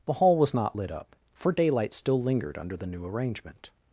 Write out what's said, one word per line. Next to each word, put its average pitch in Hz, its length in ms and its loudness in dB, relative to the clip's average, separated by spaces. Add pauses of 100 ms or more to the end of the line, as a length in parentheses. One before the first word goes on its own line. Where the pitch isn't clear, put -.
The 156 80 -2
hall 180 240 6
was 151 160 4
not 113 240 -2
lit 98 160 -6
up, 73 240 -12 (200)
for - 160 0
daylight 147 420 2
still 135 280 0
lingered 120 360 -2
under 87 200 -8
the 92 100 -8
new 87 180 -8
arrangement. 107 680 -8 (220)